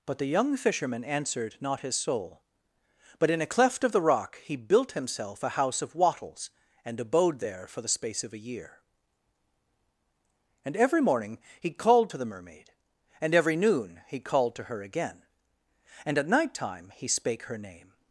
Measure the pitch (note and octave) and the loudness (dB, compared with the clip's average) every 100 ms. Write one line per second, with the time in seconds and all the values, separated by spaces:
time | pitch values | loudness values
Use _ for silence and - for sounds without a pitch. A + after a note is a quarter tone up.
0 | - C3 C#3 E3+ C#4 C4+ A#3 - C3+ A#2 | -8 -4 0 2 2 2 0 0 -4 -6
1 | B2 D3 C#3+ C3 A2 - C#3 C#3 C3+ - | -4 -4 -2 -4 -6 -6 -4 -4 -4 -4
2 | - B2 F2 E2+ _ _ _ _ _ _ | -2 -2 -4 -16 _ _ _ _ _ _
3 | - - D#3 E3 D#3 - B3+ - B3+ G#3+ | -20 0 2 2 0 4 4 4 0 4
4 | D#3+ B2 G2 - - C#3 G#2+ G#3+ C4 D#3+ | 4 4 0 -14 -10 -10 4 4 4 -6
5 | B2+ - G#2 G2 C3 - C3+ - C3+ D#3 | -8 -8 -10 -6 -4 0 -2 -2 -6 2
6 | F3 - F2 - - _ _ _ A#2+ A#2 | 2 2 -14 -14 -16 _ _ _ -10 -8
7 | A2+ D#3 F3+ C3+ A2+ F#2 F#2 - A2 - | 2 4 4 0 -6 -8 -12 -10 -4 -4
8 | A2+ G#2 A#2 A2 A2+ A2+ D#2+ - _ _ | -4 -6 -10 -12 -10 -10 -12 -20 _ _
9 | _ _ _ _ _ _ _ _ _ _ | _ _ _ _ _ _ _ _ _ _
10 | _ _ _ _ _ _ C#3 F#3+ C4 E4 | _ _ _ _ _ _ -8 2 4 4
11 | A#3 B2 G#2 A2+ - - F3 - G#3+ A#3+ | 4 2 -2 -12 -18 -8 -8 0 6 6
12 | A3 C#3 A#2 F#2+ F2 D#2 _ _ _ _ | 4 -4 -8 -8 -14 -20 _ _ _ _
13 | _ _ D#3+ E3+ D#3+ D#3+ G#3+ D#3 F#2+ F2 | _ _ 4 4 4 2 4 2 -2 -14
14 | - C3+ - C#3+ A#2+ - G#2+ A2 G2+ D#3 | -10 -10 0 2 2 -2 -10 -10 -6 -6
15 | D#3+ - _ _ _ _ _ _ _ - | -6 -8 _ _ _ _ _ _ _ -10
16 | D#3 D3 C#3+ B3+ E4 - A2 F2+ F#2 - | -2 0 2 2 2 -4 -8 -8 -16 -10
17 | B2 - B2+ A2+ - A2+ G#2 E2+ F#2 _ | -4 -2 -2 -4 -6 -10 -12 -18 -20 _
18 | _ | _